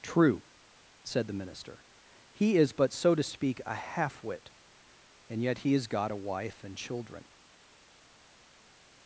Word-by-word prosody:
"True," 150 - +5 0.6
said 115 -3 -1
the 105 - -8
minister. 95 -4 -10 0.5
"He 210 -2 +4
is 150 -4 +6
but, 135 -2 +3
so 175 -1 +5
to 150 -3 +2
speak, 135 -3 -3
a - - -4
half - - -3
wit; - - -9 0.8
and 115 0 -3
yet 125 -2 0
he 140 +3 +2
has 135 -4 +2
got 105 0 -1
a - - -5
wife 100 +2 -6
and 100 -1 -12
children." 120 +3 -9
120 Hz, 145 wpm, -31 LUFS, 105-140 Hz, 0.8 s, is